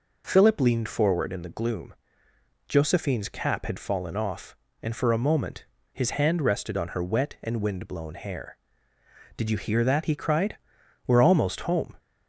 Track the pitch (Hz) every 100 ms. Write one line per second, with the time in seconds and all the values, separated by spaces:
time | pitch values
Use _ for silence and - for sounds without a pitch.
0 | _ _ - 190 214 214 123 117 110 -
1 | 104 87 78 92 85 - 117 101 65 -
2 | _ _ _ _ _ _ _ 143 151 170
3 | - 120 98 - 147 110 - 92 - 98
4 | 87 95 107 87 - - _ _ 110 117
5 | 123 113 131 160 90 - - _ _ -
6 | 123 - 147 170 131 104 - 95 82 90
7 | 90 110 139 - - 117 104 95 - 90
8 | 80 78 104 87 - - _ _ _ _
9 | _ - - - 110 107 - 113 117 143
10 | - 151 - 156 208 - _ _ _ _
11 | - 123 139 180 95 - - 175 - -
12 | _ _